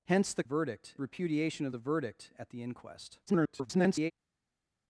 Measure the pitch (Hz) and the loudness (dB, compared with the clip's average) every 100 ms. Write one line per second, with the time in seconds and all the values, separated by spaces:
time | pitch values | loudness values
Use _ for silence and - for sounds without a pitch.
0 | - 185 196 - 117 147 151 104 - - | 4 4 4 -2 -2 -2 -2 -6 -14 -8
1 | 139 - 175 151 160 - 143 123 120 160 | -8 -4 0 0 0 -2 -6 -4 -2 -2
2 | 120 - - - 117 117 120 123 - 85 | -4 -10 -20 -16 -14 -10 -10 -10 -14 -18
3 | - - - 175 151 - 131 185 180 165 | -20 -20 2 2 2 -2 0 4 4 2
4 | 160 _ _ _ _ _ _ _ | -4 _ _ _ _ _ _ _